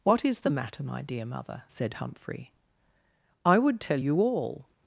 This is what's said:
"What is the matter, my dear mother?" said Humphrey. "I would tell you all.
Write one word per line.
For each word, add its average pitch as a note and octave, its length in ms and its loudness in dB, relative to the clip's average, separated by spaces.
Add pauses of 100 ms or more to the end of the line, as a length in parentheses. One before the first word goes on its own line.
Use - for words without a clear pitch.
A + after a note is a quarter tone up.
"What A3+ 220 4
is C4 140 0
the - 100 0
matter, C3 320 -4
my B2+ 220 -6
dear B2 220 -8
mother?" B2+ 420 -10
said A#2 280 -4
Humphrey. - 580 -10 (920)
"I F3 140 8
would B3+ 220 2
tell D3 180 0
you C#3+ 240 2
all. C#3+ 460 -2 (180)